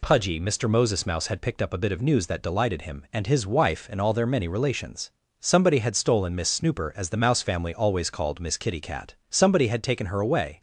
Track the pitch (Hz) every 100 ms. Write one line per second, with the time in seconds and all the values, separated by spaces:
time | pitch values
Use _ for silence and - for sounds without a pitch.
0 | - 143 98 80 95 - 113 113 120 98
1 | - 82 - 98 - - 95 92 98 90
2 | 131 135 87 85 87 90 120 80 78 71
3 | - 117 101 143 98 127 127 80 - 101
4 | 104 110 117 131 85 98 139 - 60 -
5 | - _ _ _ - 180 185 143 110 104
6 | - 113 92 90 82 - 165 156 78 -
7 | 92 107 117 120 - 90 85 85 107 92
8 | 82 - 76 73 85 - 117 85 - 71
9 | - - _ - 190 185 117 117 - 120
10 | 101 98 107 156 73 73